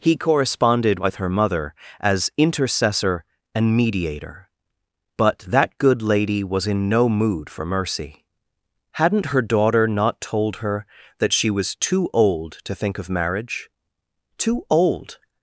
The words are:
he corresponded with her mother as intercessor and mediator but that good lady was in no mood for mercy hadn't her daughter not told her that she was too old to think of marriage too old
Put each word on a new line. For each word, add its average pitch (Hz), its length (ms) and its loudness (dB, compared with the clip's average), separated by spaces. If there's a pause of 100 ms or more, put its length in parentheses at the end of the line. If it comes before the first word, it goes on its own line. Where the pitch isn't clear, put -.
he 160 160 4
corresponded 120 800 2
with 95 200 -2
her 92 120 -4
mother 90 460 0 (240)
as 98 360 0
intercessor 120 880 0 (300)
and 113 240 2
mediator 85 720 -4 (680)
but 110 320 0
that 123 300 0
good 131 240 2
lady 104 420 0
was 92 220 -2
in 98 240 0
no 117 180 4
mood 107 440 0
for - 160 -8
mercy 87 600 -6 (680)
hadn't 175 340 0
her 135 140 2
daughter 110 480 2
not 107 320 -2
told 107 360 -2
her 104 280 -6 (340)
that 107 140 0
she - 180 0
was 98 240 -2
too 185 380 -2
old 85 500 2
to 101 120 -6
think 101 220 -4
of 90 120 -8
marriage 92 600 -4 (680)
too 240 320 -2
old 147 500 0 (240)